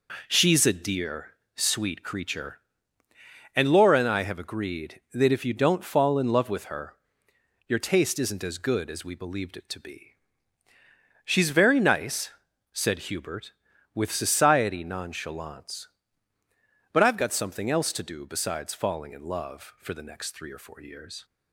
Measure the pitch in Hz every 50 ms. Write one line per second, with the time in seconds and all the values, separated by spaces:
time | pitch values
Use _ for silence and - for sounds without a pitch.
0 | _ _ - - - _ - - - 175 165 143 - 127 98 87 - 101 95 90
1 | 87 80 73 78 - - _ _ _ _ _ - - - - 113 107 98 82 -
2 | - - - 98 87 - - 80 69 71 - _ _ _ _ _ _ _ _ _
3 | _ _ _ _ - - - - - - _ 131 135 139 151 190 214 202 156 131
4 | 120 117 107 101 98 101 98 85 87 - - 110 104 92 87 82 78 76 - -
5 | _ _ - 120 135 131 135 123 - 127 113 107 135 156 185 175 - - - 151
6 | 139 143 143 139 131 120 117 123 123 113 101 90 - - 78 73 73 - _ _
7 | _ _ _ _ _ _ _ _ _ _ _ _ _ _ 117 113 - - 190 190
8 | 151 - - - 135 104 104 92 - 90 82 - - 131 127 98 82 73 78 82
9 | - 90 90 85 95 87 92 98 95 87 - - _ _ - - - 73 69 65
10 | - _ _ _ _ _ _ _ _ _ _ _ _ _ _ _ _ _ _ _
11 | _ _ _ _ _ - - 185 180 156 139 160 190 233 277 277 208 147 107 80
12 | - 127 - - - - - _ _ _ _ _ _ _ _ - - 113 98 85
13 | - - 101 82 - 80 80 110 - - _ _ _ _ _ _ _ _ _ 110
14 | 107 - - - 110 - - - 147 147 156 143 113 104 92 87 82 85 92 92
15 | 90 85 82 - - 82 80 80 82 78 71 67 _ - - - - _ _ _
16 | _ _ _ _ _ _ _ _ _ _ _ _ _ _ _ _ _ _ - 160
17 | 202 247 233 202 127 110 - - 110 95 - - 101 113 147 165 151 - - -
18 | 78 - 82 73 71 71 82 - - - 85 78 76 - - - - 101 87 78
19 | 73 71 71 69 73 82 90 87 76 67 69 71 - - _ _ _ - 101 76
20 | 76 76 78 - - - - - 80 71 67 67 - - - - 71 71 71 73
21 | - - - - - _ _ _ _ _